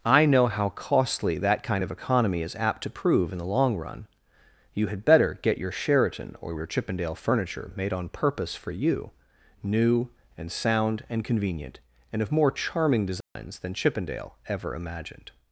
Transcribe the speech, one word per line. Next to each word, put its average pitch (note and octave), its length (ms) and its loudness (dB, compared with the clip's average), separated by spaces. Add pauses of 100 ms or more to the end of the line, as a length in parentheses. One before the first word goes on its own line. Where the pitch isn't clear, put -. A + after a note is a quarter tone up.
"I C#3 200 6
know C3 220 6
how G2+ 220 0
costly A#2 680 0
that G2 240 2
kind G2 220 0
of F#2+ 100 -4
economy G#2 480 2
is E2 160 -4
apt G#2+ 280 -2
to A2+ 60 -6
prove G2 440 2
in F2+ 40 -4
the E2+ 60 -6
long A2+ 320 2
run. E2 320 -8 (640)
You G#2+ 140 0
had G2 180 -6
better B2 380 6
get - 160 2
your F2+ 140 -6
Sheraton A#2 680 0
or - 140 -8
your D#2+ 140 -6
Chippendale F2 480 -4
furniture - 600 -2
made G2 160 -2
on F2+ 180 -4
purpose C#3 440 -2
for - 160 -8
you, A#2+ 400 -2 (540)
new A#2 460 2 (280)
and E2+ 140 -8
sound A2 580 0
and A2+ 140 -2
convenient, F2+ 560 -2 (320)
and A2 100 -2
of G#2+ 80 -2
more D3 220 4
charming C3+ 560 2
designs - 520 -8
than F#2 140 -6
Chippendale D2+ 600 -6 (120)
ever F#2+ 280 -6
imagined." E2 560 -12 (200)